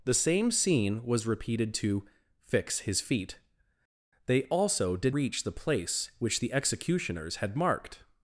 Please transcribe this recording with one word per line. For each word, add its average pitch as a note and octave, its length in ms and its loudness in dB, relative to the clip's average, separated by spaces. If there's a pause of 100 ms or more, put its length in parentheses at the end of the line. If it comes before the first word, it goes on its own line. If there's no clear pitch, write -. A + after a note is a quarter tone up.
The B2+ 100 2
same G3 380 2
scene A2+ 520 2
was A#2+ 240 0
repeated A2+ 480 0
to G2+ 320 0 (320)
fix - 400 0
His G2 220 -2
feet. - 380 -4 (840)
They C3 200 4
also D#3 520 0
did C3 180 0
reach C#3 320 -2
the G2+ 80 -4
place - 680 -2
which - 220 0
the B2 120 -2
executioners C3 840 -2
had G2+ 200 -4
marked. D#3 480 -2 (200)